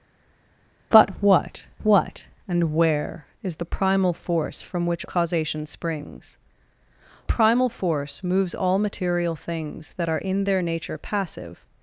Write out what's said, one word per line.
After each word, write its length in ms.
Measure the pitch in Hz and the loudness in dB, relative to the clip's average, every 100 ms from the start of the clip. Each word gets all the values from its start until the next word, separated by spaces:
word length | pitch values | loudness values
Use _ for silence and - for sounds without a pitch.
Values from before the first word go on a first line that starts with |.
| _ _ _ _ _ _ _ _ _ | _ _ _ _ _ _ _ _ _
But 160 | 220 - - | 6 6 2
what 400 | 202 180 - - - - | 4 4 2 -14 -20 -4
what, 380 | 214 202 - - - - - | 4 4 4 -12 -20 -20 -4
and 260 | 175 165 | 0 2
where, 520 | 151 165 151 147 156 - _ | 2 2 2 -4 -10 -16 _
is 140 | 190 165 | -8 -6
the 80 | |
primal 480 | 170 - 190 196 185 | -6 0 2 2 0
force 480 | 170 - 170 151 - | -2 -2 -2 -2 -6
from 260 | - 175 170 | -6 -4 -2
which 160 | 170 | -4
causation 640 | - 180 170 170 156 156 151 | -4 -2 0 -2 -2 -6 -8
springs? 720 | - 170 151 - - - - _ _ _ _ _ _ - - - | -6 -6 -6 -8 -14 -18 -20 _ _ _ _ _ _ -20 -14 -4
Primal 400 | - 220 240 254 | 2 4 4 0
force 520 | - 180 151 143 - | 0 -2 -2 -4 -6
moves 320 | 180 185 185 | 0 0 0
all 240 | - 185 190 | 0 0 2
material 560 | 208 - 180 175 170 | 0 -2 -2 0 -2
things 600 | 160 - 165 151 - 160 - | -4 -6 -4 -4 -8 -12 -4
that 140 | 170 | -2
are 80 | 160 | -2
in 260 | 190 190 | 0 0
their 180 | 196 190 | 2 0
nature 380 | 170 165 - 156 | 0 -2 -4 -8
passive 640 | - 208 190 - 85 175 _ _ | -4 -4 -4 -8 -12 -14 _ _